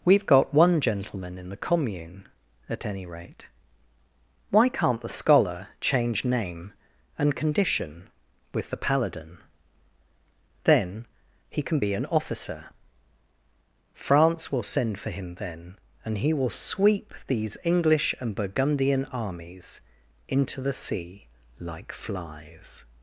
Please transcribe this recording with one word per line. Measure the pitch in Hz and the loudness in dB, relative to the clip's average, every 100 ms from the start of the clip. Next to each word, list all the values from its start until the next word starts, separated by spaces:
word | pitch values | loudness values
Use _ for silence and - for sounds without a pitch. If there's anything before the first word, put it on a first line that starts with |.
We've | - 196 | 6 4
got | - 135 - | 8 6 6
one | 143 180 170 | 6 6 6
gentleman | 127 101 98 98 90 90 | 2 -2 -4 -8 -8 -8
in | 90 | -8
the | 98 | -8
commune, | - 170 131 92 82 95 - _ _ _ - | 0 0 0 -4 -10 -14 -18 _ _ _ -10
at | 117 110 | -6 -4
any | 98 | -6
rate. | 90 85 90 - - _ _ _ _ _ _ _ _ _ _ | -8 -10 -12 -16 -20 _ _ _ _ _ _ _ _ _ _
Why | 208 247 | 2 2
can't | - 151 113 | 2 0 0
the | - | -2
Scholar | - - 143 95 87 98 - | 0 6 6 6 -4 -12 -6
change | - 131 120 110 | -2 0 0 -2
name | 123 123 92 85 95 - _ _ _ - | -2 -2 -2 -8 -12 -16 _ _ _ -2
and | 147 | 0
condition | - 151 151 196 - 78 82 87 _ _ _ _ | 0 0 0 0 -2 -4 -10 -18 _ _ _ _
with | 117 - | -6 -4
the | - | -6
Paladin? | - 139 101 85 80 85 - _ _ _ _ _ _ _ _ _ _ _ | 0 0 0 -6 -14 -20 -20 _ _ _ _ _ _ _ _ _ _ _
Then | - 143 90 104 120 _ _ _ _ | 4 4 4 -8 -14 _ _ _ _
he | - | -6
can | - 156 | -2 0
be | 104 | 0
an | 98 | -2
officer. | 139 160 - 147 - 78 - - _ _ _ _ _ _ _ _ _ _ _ | 0 -2 -2 -6 -6 -8 -12 -20 _ _ _ _ _ _ _ _ _ _ _
France | - - 143 160 165 - | -18 4 6 6 2 -4
will | 131 | -2
send | - 147 117 101 | 0 0 0 -2
for | 110 | -6
him | 90 90 | -6 -8
then, | 87 95 82 87 95 _ _ | -8 -8 -8 -14 -18 _ _
and | 113 104 | -4 -2
he | 139 | 0
will | 156 127 | 0 0
sweep | - - - 202 208 - - - | -2 -4 2 2 2 -6 -18 -2
these | 117 107 - | -2 0 -2
English | 170 180 160 151 - - | 0 2 4 2 0 -4
and | 123 101 | -4 -4
Burgundian | 98 113 139 143 135 135 135 | -2 0 0 2 2 0 -2
armies | 123 107 87 85 92 - - _ _ _ _ - | -4 -4 -6 -10 -12 -12 -12 _ _ _ _ -2
into | 135 139 - | 0 0 -2
the | 131 | -2
sea | - - 104 85 98 - _ _ - | 0 0 0 -6 -14 -20 _ _ -10
like | 87 82 - | -8 -8 -10
flies." | - - 95 85 76 78 82 - - - - | -12 -6 -6 -6 -12 -16 -18 -12 -14 -14 -20